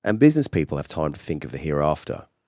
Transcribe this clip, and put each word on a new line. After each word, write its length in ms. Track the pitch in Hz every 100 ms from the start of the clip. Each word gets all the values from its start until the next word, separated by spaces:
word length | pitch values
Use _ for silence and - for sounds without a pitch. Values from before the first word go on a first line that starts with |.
And 140 | 104 110
business 300 | 147 151 135
people 320 | 90 71 71
have 100 | -
time 240 | - 76
to 80 | 71
think 240 | - 78
of 80 | 64
the 60 | 67
hereafter. 720 | 78 73 76 73 - - - _